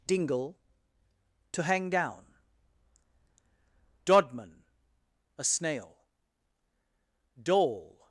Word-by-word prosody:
Dingle. 160 -4 -2 0.9
To 175 - -3
hang 185 +1 0
down. 180 -2 -2 1.8
DoDMAN. 120 - +3 0.7
A - - -11
snail. - - -1 1.4
Dole. 430 - 0
180 Hz, 60 wpm, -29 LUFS, 140-190 Hz, 1.8 s, DoDMAN